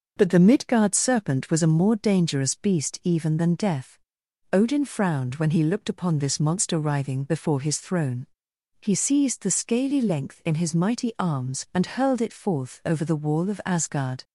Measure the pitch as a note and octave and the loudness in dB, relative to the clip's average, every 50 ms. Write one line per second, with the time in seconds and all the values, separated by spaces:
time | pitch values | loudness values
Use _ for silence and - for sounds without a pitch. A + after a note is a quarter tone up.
0 | _ _ _ - G#3 F3 - F3 F3 G3+ C4 D4+ - - B3+ A3+ G#3+ G3 - - | _ _ _ 0 2 4 6 8 8 8 8 6 2 0 2 2 2 2 0 0
1 | - - B3+ - - - C3+ C3 - - E3+ D#3 E3+ D#3+ D#3+ D#3+ F3+ G#3+ A#3 G#3 | 0 2 0 0 0 -2 -2 -2 -2 -2 0 2 2 2 4 4 4 2 2 2
2 | - A3 G3 F#3 E3+ D#3+ - C3+ C3+ C3 - _ - G#3 F#3+ D#3+ C3+ - - - | 2 2 2 2 2 0 0 -2 -2 -2 -4 _ -2 0 0 0 -2 -4 -10 -6
3 | _ F3+ E3+ D#3+ D#3 D#3 D#3 D#3 E3+ E3+ E3+ - G#3+ G3+ D#3+ C3 - - - _ | _ 0 0 0 0 0 0 2 2 0 0 0 0 -2 -2 -4 -6 -12 -20 _
4 | _ _ _ _ _ _ _ _ _ _ - F#3+ A3 A#3 C#4+ D4 C#4+ - - - | _ _ _ _ _ _ _ _ _ _ 2 2 2 2 0 -2 -2 -2 -2 -2
5 | G#3 F3+ D#3+ C3+ C3 B2 B2+ - D#3 D#3 D3+ E3+ D#3 D#3 F#3+ A3 _ - - - | 0 0 0 0 -2 -4 -2 -2 0 0 2 2 2 0 0 -2 _ -8 -8 -4
6 | F3+ F3+ D#3+ C#3+ C#3 C#3 - - D3+ D3+ E3 F#3 - - F3+ D#3+ D3+ D3+ C#3+ C#3 | -2 0 0 0 0 -2 -2 0 0 0 0 -2 -2 -2 -2 -2 0 0 -2 -2
7 | C3+ C#3 C3 C3+ C#3 - E3 - - F3 D3+ C3 C3+ D#3 C#3+ - - - F#3+ F3 | -2 -4 -4 -6 -2 -4 -4 -4 0 -2 -2 0 -2 -4 -4 -4 -6 -4 -2 -2
8 | D3+ C3 B2 B2 C3+ _ _ _ _ _ _ _ _ _ _ _ - G#3+ F#3+ - | -2 -2 -4 -6 -8 _ _ _ _ _ _ _ _ _ _ _ -2 -2 0 0
9 | - - C#4+ D4 C#4+ B3+ - - - G3 - - - - A3+ A#3+ C4+ C4+ C#4+ C#4 | 0 0 2 2 2 0 -2 -4 -4 -2 -2 -2 -2 -2 0 0 0 0 0 0
10 | A#3+ G3+ E3+ C#3+ C#3 - - - _ E3+ D#3+ D3+ F3 D#3+ E3 E3 F3 G#3 B3 - | 0 0 0 -2 -4 -8 -12 -6 _ -2 0 0 0 0 0 2 2 2 0 0
11 | - A#3 - - F#3+ F3 D3 C3 B2+ C3 C3+ - - _ - F#3 F#3 - - A#3 | -4 -6 -2 -2 -2 -2 0 -2 -4 -4 -6 -8 -10 _ -2 -2 -2 -2 -2 0
12 | C4 C4+ C4 A#3 A#3 G#3 - - - G#3 F3 C#3 B2+ B2 - - _ - E3 D3 | 0 0 2 0 -2 -4 -6 -6 -4 -2 -2 -2 -4 -8 -12 -8 _ -4 -2 -2
13 | D#3+ D3 E3 D3 D3+ D3+ D3+ D#3+ F3 G3+ G#3 F#3+ - - F3+ E3+ - - - D3 | 0 -2 -2 -2 0 0 0 0 0 -2 -4 -6 -4 -2 -2 -2 -2 -4 -4 -4
14 | C3+ B2+ B2+ B2+ - _ | -4 -4 -6 -8 -12 _